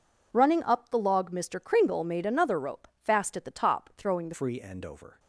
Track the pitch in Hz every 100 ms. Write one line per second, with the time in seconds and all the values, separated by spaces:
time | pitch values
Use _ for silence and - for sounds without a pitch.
0 | _ _ _ 226 277 330 - 240 _ 240
1 | 196 190 175 180 175 185 - 466 370 170
2 | 170 170 190 262 349 170 135 - - _
3 | - 214 190 - - - 202 123 _ -
4 | 202 180 165 165 131 123 101 92 87 71
5 | - _